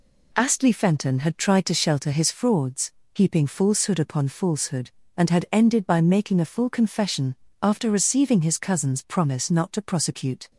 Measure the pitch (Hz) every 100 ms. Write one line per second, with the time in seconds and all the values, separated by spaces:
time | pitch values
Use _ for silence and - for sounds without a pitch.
0 | _ _ _ - 254 - 269 208 196 151
1 | 135 131 156 - - 190 - 175 - 143
2 | 156 143 156 - 247 190 131 131 - _
3 | _ - 190 170 143 - 196 214 - 170
4 | 151 151 139 - 185 151 - 131 120 -
5 | - - 175 170 - 208 226 226 190 170
6 | 170 196 - 180 160 - 247 - 220 -
7 | 196 - 131 131 - _ 202 214 233 208
8 | - 262 285 220 156 - - 185 139 131
9 | - - 151 127 - 170 - - - 165
10 | - - 135 123 -